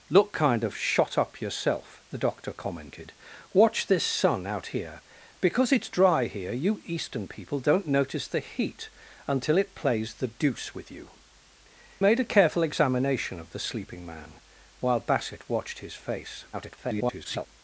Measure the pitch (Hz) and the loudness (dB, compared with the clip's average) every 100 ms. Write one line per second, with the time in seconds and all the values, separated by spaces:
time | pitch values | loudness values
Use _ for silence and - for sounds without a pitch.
0 | _ 160 202 - 151 117 107 - - - | _ 4 4 2 2 4 0 -2 0 2
1 | 156 - 117 - 104 - 156 98 - - | 2 0 -2 -4 -6 -2 0 -2 -6 -20
2 | - 127 123 - - - 101 85 76 - | -12 -2 -2 -2 -10 -6 -6 -6 -12 -14
3 | - - - - - 185 220 - - 180 | -16 -18 -20 -20 0 6 6 4 0 2
4 | - - 170 110 90 101 - 117 80 76 | 2 2 2 2 -2 -6 -4 -6 -6 -12
5 | - - - - 180 - 254 262 - - | -18 -20 -20 -2 0 2 2 2 0 4
6 | 185 151 120 104 92 120 170 220 - 165 | 4 4 0 -4 -4 -2 0 -2 -4 -6
7 | - 120 95 - - 143 139 151 156 139 | -4 -6 -6 -10 -6 -2 2 2 4 2
8 | 135 147 - 156 - - 214 - - - | 2 -4 -4 -4 -4 -4 -4 -4 -16 -16
9 | - - - 139 135 165 196 - 143 113 | -20 -12 -2 -2 2 2 2 -2 0 0
10 | 110 - 120 - 147 - - 92 - - | -2 -4 -6 0 -2 0 -10 -12 -14 -16
11 | - - - - - - - - - - | -16 -20 -20 -20 -20 -20 -20 -20 -20 2
12 | 196 233 254 214 165 175 165 - 139 127 | 4 4 4 6 6 4 0 4 4 4
13 | 135 135 - 87 82 - - 113 95 90 | 2 0 -4 -8 -10 -8 -6 -6 -8 -10
14 | 87 80 78 78 - - - - 127 120 | -10 -12 -14 -20 -20 -20 -20 -4 0 0
15 | - 135 - 101 - 113 - - 90 - | 2 0 0 -12 -4 -4 -4 -12 -12 -10
16 | - 98 - - - 104 87 - 131 107 | -6 -6 -8 -14 -10 -10 -10 -8 -4 -2
17 | 120 92 - - - - | -2 -4 -8 -8 -8 -14